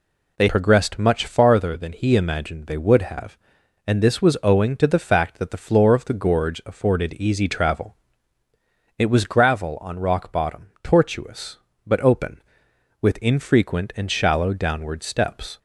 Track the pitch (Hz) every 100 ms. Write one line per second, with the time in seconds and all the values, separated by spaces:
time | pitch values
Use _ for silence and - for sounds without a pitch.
0 | _ _ _ _ 101 101 92 104 - -
1 | 107 117 - - 120 113 90 82 85 82
2 | 127 120 87 78 76 80 73 78 87 123
3 | 95 - - _ _ _ _ _ - 104
4 | 110 - 185 143 104 98 110 135 151 170
5 | - 92 82 _ 92 95 - 110 107 123
6 | - 110 92 82 80 82 - - 104 90
7 | 85 - 104 98 98 - 80 78 - _
8 | _ _ _ _ _ _ _ _ _ -
9 | 113 117 98 120 127 117 85 76 92 90
10 | 92 90 - 85 80 - - _ - 170
11 | - - - - - - _ _ - 107
12 | 131 120 - - _ _ _ _ _ _
13 | 107 - 113 139 - 127 - 87 98 -
14 | 98 - 87 80 90 98 82 78 78 80
15 | - - 107 - - -